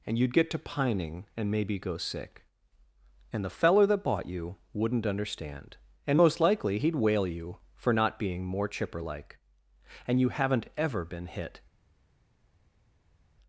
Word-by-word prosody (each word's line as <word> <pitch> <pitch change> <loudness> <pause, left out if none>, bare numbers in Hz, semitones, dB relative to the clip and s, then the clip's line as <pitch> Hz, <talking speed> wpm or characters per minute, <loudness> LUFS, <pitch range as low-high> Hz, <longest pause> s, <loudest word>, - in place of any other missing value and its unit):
And 115 - -2
you'd 125 0 +2
get 165 +2 +5
to 160 - -2
pining 95 - -3
and 105 -2 -1
maybe 105 -1 -1
go - - -5
sick. - - -7 0.9
And 105 -3 -3
the - - -3
feller 185 - +6
that 205 -1 +1
bought 100 -2 -1
you 90 +1 -7 0.2
wouldn't 115 +1 0
understand. 100 -8 -5 0.3
And 145 +3 +4
most 165 0 +6
likely 165 - +3
he'd 160 +7 +1
whale 105 -5 +3
you 85 0 -7 0.2
for 120 - +1
not 110 -1 +2
being 95 -3 -3
more 95 +3 -2
chipper 100 -5 -5
like. 75 -3 -9 0.7
And 125 +1 +3
you 125 -1 +4
haven't 135 -5 0
ever 145 - -1
been 85 +1 -9
hit. - - -9
105 Hz, 155 wpm, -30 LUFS, 90-130 Hz, 0.9 s, feller